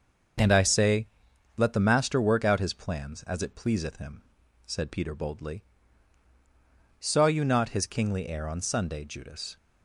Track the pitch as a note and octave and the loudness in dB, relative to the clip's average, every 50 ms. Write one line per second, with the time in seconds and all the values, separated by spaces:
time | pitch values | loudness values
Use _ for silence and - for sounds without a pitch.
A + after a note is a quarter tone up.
0 | _ _ _ _ _ _ _ - G#2+ G2+ G2+ G2 F#2+ - - - G#2 G#2 G#2+ G#2+ | _ _ _ _ _ _ _ 2 4 6 8 6 6 6 4 4 4 4 4 2
1 | G#2+ _ _ _ _ _ _ _ _ _ _ - A2+ A#2 - A2 G2 A2 A#2 C3 | -2 _ _ _ _ _ _ _ _ _ _ 0 0 2 4 2 4 4 4 4
2 | C3 - - C3+ A2 G#2 A2+ A2+ - G#2 G#2 F#2 G2 F2 - _ - - F2 D2 | 2 0 -2 0 2 2 2 2 4 2 2 2 0 -4 -4 _ -6 -6 -6 -6
3 | C#2 C#2+ D#2 - - - F2 E2 E2+ - _ - - A#2 A2+ F#2 D#2+ D2 - - | -6 -10 -12 -14 -8 -8 -4 -4 -4 -8 _ -6 -2 -2 0 0 -2 -6 -8 -10
4 | - C#2+ D2 - _ _ _ _ _ _ _ _ _ - - - D#2+ D2 - F2 | -14 -14 -14 -18 _ _ _ _ _ _ _ _ _ -10 -6 -6 -6 -4 -4 -6
5 | E2+ D#2 D#2 D2 D#2 D2 D2+ - D2+ D2+ D#2 G#2 _ _ _ _ _ _ _ _ | -6 -6 -6 -6 -6 -6 -6 -8 -8 -10 -10 -10 _ _ _ _ _ _ _ _
6 | _ _ _ _ _ _ _ _ _ _ _ _ _ _ _ _ _ _ _ _ | _ _ _ _ _ _ _ _ _ _ _ _ _ _ _ _ _ _ _ _
7 | - - - D3+ D3+ D#3 D#3 D#3 D3 C3+ B2+ A#2+ A#2 - - G#2 - - - - | -8 -2 2 4 4 4 2 2 0 2 2 2 0 0 -2 -6 -6 -4 -4 -2
8 | A2 G#2 G2+ F#2 F2 - E2 D#2 D#2 D#2 D#2+ F2 F2+ - - A#2+ F#2+ D#2+ D#2 D2+ | -2 0 -2 -2 -4 -4 -6 -6 -6 -6 -6 -6 -6 -4 -4 -2 -4 -4 -6 -8
9 | D2+ D2 - C2+ - - D#2+ - - - - _ _ _ _ _ | -10 -12 -14 -14 -14 -16 -14 -12 -12 -14 -14 _ _ _ _ _